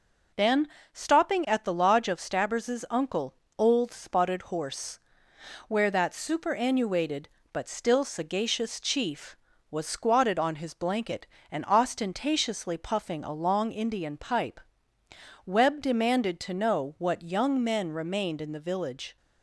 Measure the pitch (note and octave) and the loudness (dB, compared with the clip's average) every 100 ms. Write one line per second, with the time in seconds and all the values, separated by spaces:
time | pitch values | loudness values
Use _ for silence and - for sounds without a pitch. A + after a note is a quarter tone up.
0 | _ _ _ - G#3+ C4+ D4+ - - - | _ _ _ 0 2 4 0 -6 -20 -16
1 | - D4 E4+ G4 D4+ G#3+ - F3 F3+ A3+ | 4 6 6 0 0 0 0 2 6 6
2 | A3+ F3 - F#3 G3+ A3+ A3+ A#3+ - A#3+ | 4 -4 -2 0 0 -2 -4 -8 -2 -2
3 | C4+ E3 C3+ _ _ - A3 A#3+ A#3+ - | 0 -2 -4 _ _ 2 4 4 2 -6
4 | - F#3 F3+ F#3 - F3 C#3 - - - | -2 2 2 0 -4 -4 -4 -8 -12 -14
5 | _ _ _ _ - - - G#3+ G#3 F#3 | _ _ _ _ -20 -20 -2 2 2 2
6 | F3 - - D#4+ E4+ C4 B3 C4 A3+ F3+ | 0 -2 -4 -2 -2 -2 2 2 2 0
7 | D#3+ C#3+ D3+ _ _ D3+ - - A#3 B3+ | 0 -4 -10 _ _ -8 -6 -4 2 2
8 | C#4 - D#3 F#3 A3+ - - - - C#4+ | 2 -6 -4 -2 -2 -2 -4 -4 -4 -2
9 | G3+ D3 - - _ _ _ D3+ D#3+ - | -2 -6 -16 -20 _ _ _ -8 -6 -4
10 | A3+ A#3+ B3+ F3 D#3+ D#3 D#3+ - F3 G#3 | 2 4 4 2 -2 -4 -10 -4 -2 -2
11 | A3+ A#2+ - - _ D3+ - G#3 B3 - | -4 -8 -10 -20 _ -8 2 4 4 -2
12 | G3+ F3 C#4 D#4 - G3+ - E3 - A3 | -6 -4 -2 0 -2 -4 -6 -6 -2 -4
13 | - D#3 - D3+ E3+ G3+ A3 G3+ A3+ G#3+ | -2 -8 -6 -2 0 0 0 -2 -4 -2
14 | D3+ D3 - A#3+ C#3 - _ _ _ _ | -6 -8 -4 -2 -2 -8 _ _ _ _
15 | _ - - - - G3 C4+ D4 C4+ A3+ | _ -20 -20 -18 -2 4 4 4 0 2
16 | A3+ B3+ G#3 E3+ - F3+ A3 F3+ C#3 - | 2 2 0 -4 -6 -2 2 0 -2 -2
17 | F3 E3+ E3+ F#3+ C4 C4+ A#3 A3 F3+ D#3 | -2 -2 -2 0 2 2 2 0 -2 -4
18 | D#3+ G3 F#3+ D3+ D3+ D3+ D#3 F#3 D3+ C3 | -4 -2 -2 -4 -6 -6 -4 -4 -4 -6
19 | - _ _ _ | -14 _ _ _